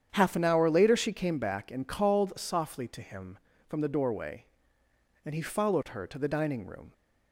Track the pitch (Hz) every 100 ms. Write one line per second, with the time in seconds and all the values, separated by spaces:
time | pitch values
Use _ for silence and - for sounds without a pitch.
0 | _ - 180 175 170 165 165 160 214 233
1 | 233 190 180 156 107 98 - 127 131 -
2 | 202 202 196 - - 175 156 - 120 -
3 | 104 98 92 92 _ _ _ 156 147 143
4 | 131 98 76 73 _ _ _ _ _ _
5 | _ _ 156 156 160 - 208 175 - 110
6 | 90 135 143 151 151 127 90 85 78 _
7 | _ _ _